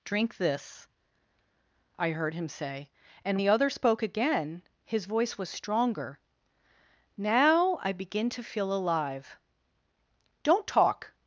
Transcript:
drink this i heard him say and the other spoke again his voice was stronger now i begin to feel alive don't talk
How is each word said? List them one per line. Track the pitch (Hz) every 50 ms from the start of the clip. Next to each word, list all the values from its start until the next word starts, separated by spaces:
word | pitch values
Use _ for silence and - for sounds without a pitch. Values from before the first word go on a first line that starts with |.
| _
drink | - 202 208 226 226 -
this | - 185 156 139 147 - - - - - _ _ _ _ _ _ _ _ _ _ _ _ _ _ _ _ _ _ _ _ _ _
i | - 175 165
heard | 160 160 160 151 156
him | 170 170
say | 151 - - 151 139 139 139 143 _ _ _ _ - - - _
and | 196 196
the | 190 196 196
other | 208 226 277 277
spoke | - - - 240 226 - 233
again | 190 - 208 240 302 302 208 151 147 165 175 _ _ _ _ _
his | - 226 220 175
voice | 185 214 226 240 233 -
was | - 190 -
stronger | - - - - 208 226 247 247 208 160 131 120 143 _ _ _ _ _ _ _ _ _ _ _ _ _ _ _ _ _ _ _ _
now | - 202 214 220 247 277 302 320 339 359 381 370 - -
i | 196 190
begin | 180 190 - - 208 226 240
to | - - 220
feel | - - 220 196 190 196
alive | 196 185 175 165 160 151 139 135 135 135 - - _ _ _ _ _ _ _ _ _ _ _ _ _ _ _ _ _ _ _ _ _ _
don't | 285 339 427 392
talk | - - 233 175 123 104 _ - - _ _ _